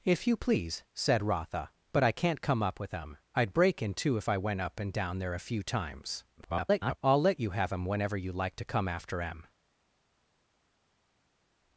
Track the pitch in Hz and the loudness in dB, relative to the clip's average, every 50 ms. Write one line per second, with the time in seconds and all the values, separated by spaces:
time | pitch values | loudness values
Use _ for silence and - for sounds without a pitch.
0 | _ 190 180 - - 240 233 - - 254 226 113 85 82 - - - _ _ - | _ 2 2 2 4 0 2 2 2 2 2 2 2 -4 -6 -8 -10 _ _ -2
1 | - - 123 107 104 104 98 82 80 - - 85 73 - _ _ _ _ - 151 | 2 2 4 4 4 2 0 0 0 -4 -4 -6 -6 -6 _ _ _ _ 0 2
2 | 127 117 - - - 175 156 - - - 135 113 107 95 - - 104 - - 87 | 2 2 2 2 0 0 0 0 0 0 2 2 2 0 -2 -4 -8 -6 -6 -8
3 | 78 76 73 - _ _ _ 127 120 101 - 160 180 190 - - - 104 92 - | -8 -10 -14 -16 _ _ _ 0 0 2 4 4 4 4 4 0 -4 -4 -2 0
4 | - 156 123 107 - - 104 95 92 107 104 92 92 85 - - 104 98 90 104 | 0 0 0 2 2 0 0 0 0 0 -2 0 -2 -4 -4 -4 -6 -4 -2 -2
5 | 95 87 90 95 92 90 87 87 - - 120 104 95 - - 107 87 73 - - | -2 -2 -2 -2 -2 -2 -4 -4 -4 -4 -4 -4 -2 -2 -2 -2 -4 -4 -8 -10
6 | - - - - - _ _ - - - - 95 - - 208 190 - 123 135 _ | -10 -10 -10 -10 -12 _ _ -20 -8 -4 -2 -2 2 2 0 2 2 -4 -4 _
7 | - 135 135 143 151 190 185 - 120 101 85 107 95 - 95 92 92 90 104 101 | 4 4 4 6 6 2 2 2 -2 -2 0 0 0 0 0 -2 0 0 0 0
8 | 101 101 104 98 92 92 90 92 92 92 - - - - - 113 98 92 85 87 | 0 0 -2 -2 -4 -4 -2 -2 -4 -4 -4 -8 -8 -2 -2 -2 0 0 -4 -6
9 | - - 95 87 87 82 85 82 - _ _ _ _ _ _ _ _ _ _ _ | -6 -6 -4 -4 -4 -6 -6 -10 -14 _ _ _ _ _ _ _ _ _ _ _
10 | _ _ _ _ _ _ _ _ _ _ _ _ _ _ _ _ _ _ _ _ | _ _ _ _ _ _ _ _ _ _ _ _ _ _ _ _ _ _ _ _
11 | _ _ _ _ _ _ _ _ _ _ _ _ _ _ _ | _ _ _ _ _ _ _ _ _ _ _ _ _ _ _